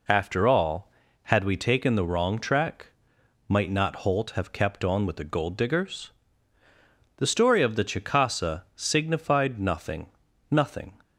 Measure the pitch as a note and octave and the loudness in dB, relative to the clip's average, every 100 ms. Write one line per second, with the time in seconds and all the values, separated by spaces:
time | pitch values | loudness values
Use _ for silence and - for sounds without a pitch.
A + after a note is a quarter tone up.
0 | - G#2 F#2+ F#2 A2 B2+ D#2+ E2 - _ | 2 2 2 2 4 4 2 -4 -10 _
1 | _ _ - A2 G2 F#2 - B2+ C3+ A2 | _ _ 0 2 2 -2 0 0 0 0
2 | E2+ F2 F2 A2+ - C#3 D#3+ - - _ | 0 0 0 -2 0 0 0 -8 -20 _
3 | _ _ _ _ - G2+ F2+ G2 G2 - | _ _ _ _ 0 0 2 0 0 0
4 | G2+ F#2+ A2+ - F2+ - G2+ - F#2 G2 | -2 -2 -2 -6 -6 -2 -2 0 -2 0
5 | G2+ D#2 D2+ E2+ D2+ G2+ A#2+ D#3+ F#3+ - | -2 -4 -6 -4 -4 -4 -2 -2 -4 -12
6 | - _ _ _ _ _ _ _ _ _ | -16 _ _ _ _ _ _ _ _ _
7 | _ _ C3+ - A#3+ A3+ B2 G#2+ G2 - | _ _ -2 4 4 6 4 0 -2 -4
8 | - C#3+ B2+ - E2+ D#2+ _ - - D#3 | 0 0 0 -2 -4 -4 _ -10 -2 0
9 | D#3 D#3+ - C#3+ C3+ A2+ F#2+ D#2+ - D#2 | 0 -4 0 2 2 -2 -2 -2 -6 -10
10 | D#2+ _ _ _ _ D3+ C#3 - - - | -10 _ _ _ _ 0 0 -6 -14 -18
11 | _ | _